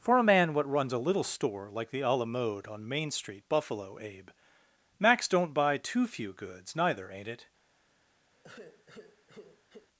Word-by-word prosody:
"For 245 +1 +5
a 250 - +5
man 180 -7 +6
what 150 -1 +1
runs 140 -2 0
a - - 0
little 180 +11 0
store 100 0 -3
like 115 +2 -7
the 135 - -4
A - - 0
La 125 -3 +2
Mode 115 -4 -4
on 105 0 -13
Main 145 +4 -3
Street, 100 -5 -6
Buffalo, 110 -10 -3
Abe, 95 -3 -15 0.7
Max 240 +3 +6
don't 180 -4 +1
buy 145 -1 +3
too 245 - -1
few 110 - -9
goods, 90 +1 -13
neither. 160 - -1
Ain't 100 +2 -13
it?" 115 +1 -11
130 Hz, 160 wpm, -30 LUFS, 105-160 Hz, 0.7 s, man